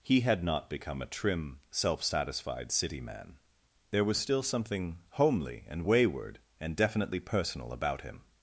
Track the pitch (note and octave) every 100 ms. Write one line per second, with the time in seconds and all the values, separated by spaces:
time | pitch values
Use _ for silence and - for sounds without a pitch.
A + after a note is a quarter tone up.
0 | - C3 A#2+ G#2 E2+ D2 - D2 - C#2
1 | B1 - G#2+ F2 D2 C#2 _ - F#2+ D#2
2 | - D#2+ C2+ C2+ - B1 A#1+ - E2+ D2+
3 | A#1 G#1 E2 - _ _ _ _ _ G#2
4 | G#2 G#2 - C3+ C3 B2 A2+ G2+ F2+ F2
5 | - - D3+ A2+ C2+ A1+ G#1 D#2+ F2 A#2
6 | A#2 C2 G#1 G#1+ _ _ D#2 D#2+ G#2+ G#2+
7 | G2+ F#2 - G2+ E2+ - A#1+ A#1+ D2 C2+
8 | C2 - _ _